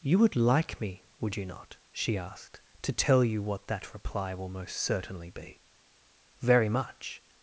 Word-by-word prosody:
"You 155 +7 +5
would 225 +1 +6
like 125 +6 +3
me, 95 -4 -6 0.2
would 105 -1 -3
you 100 - -4
not," 90 - -13
she - - -1
asked, - - -10 0.2
"to - - -1
tell 130 -2 +5
you 110 -3 0
what 100 -1 -5
that 110 -3 -5
reply 100 -2 -5
will 95 0 -7
most 95 0 -8
certainly 85 -2 -2
be?" - - -14 0.8
"Very 125 -3 +6
much!" 125 +2 -4
105 Hz, 170 wpm, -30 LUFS, 95-125 Hz, 0.8 s, would